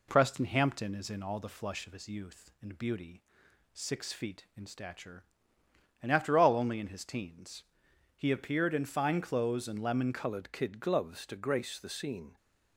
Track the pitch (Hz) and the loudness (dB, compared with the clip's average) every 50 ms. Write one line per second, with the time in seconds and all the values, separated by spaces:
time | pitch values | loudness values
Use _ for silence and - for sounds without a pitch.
0 | _ - - 139 135 - - - 127 98 - 135 139 139 - - 113 101 98 101 | _ 6 8 8 8 8 4 -2 -2 2 4 4 4 4 2 -2 -6 -4 -4 -6
1 | 98 - 107 98 98 95 104 107 98 101 - - 113 101 95 - - 101 92 98 | -6 -6 -6 -6 -4 -4 -6 -6 -6 -10 -10 -6 -6 -4 -4 -6 -8 -12 -14 -14
2 | - - 104 104 98 90 - - - - _ _ - 101 95 - 120 117 117 95 | -10 -8 -8 -8 -8 -10 -14 -20 -20 -20 _ _ -12 -12 -8 -4 -2 -2 -2 -2
3 | 87 82 87 - _ _ _ _ _ _ _ _ _ _ _ - - - 139 - | -6 -12 -16 -20 _ _ _ _ _ _ _ _ _ _ _ -10 -4 -4 -4 -4
4 | - - - - 127 107 92 - - _ _ 107 101 - - - 104 90 85 - | -4 -10 -6 -6 -6 -6 -6 -10 -18 _ _ -14 -14 -12 -12 -12 -12 -12 -12 -12
5 | - 92 87 92 _ _ _ _ _ _ _ _ _ _ _ _ _ _ _ _ | -16 -16 -16 -18 _ _ _ _ _ _ _ _ _ _ _ _ _ _ _ _
6 | - 117 143 156 156 - 147 160 170 147 117 120 123 117 113 110 107 95 98 92 | 2 2 2 4 4 6 8 8 8 8 8 6 2 2 0 -2 -4 -6 -8 -10
7 | - - - 120 101 85 82 85 92 - - - - _ _ _ _ _ _ _ | -10 -6 -6 -6 -6 -6 -12 -16 -16 -14 -14 -16 -16 _ _ _ _ _ _ _
8 | _ _ _ _ - 139 135 131 - - 143 156 170 170 151 143 139 - - 147 | _ _ _ _ 2 2 2 2 0 0 2 2 2 4 2 0 0 0 0 2
9 | 139 147 160 175 - - 135 123 117 117 120 123 120 117 107 107 110 117 120 127 | 2 4 2 2 0 2 2 2 2 2 0 0 -2 -4 -6 -2 0 2 2 2
10 | 127 127 123 - - 127 104 98 92 - - - 135 101 95 107 - 180 180 147 | 2 2 0 -2 -4 -4 -4 -4 -8 -10 -4 -4 -4 -4 -2 -4 0 2 2 2
11 | 90 82 85 - - - - 98 101 135 143 123 117 - - - - 95 - - | 2 0 -10 -14 -10 -10 -10 -6 -2 0 0 0 0 -4 -10 -10 -10 -10 -8 -4
12 | - 147 120 92 78 71 - _ _ _ _ _ _ _ _ | -4 -4 -4 -4 -8 -12 -18 _ _ _ _ _ _ _ _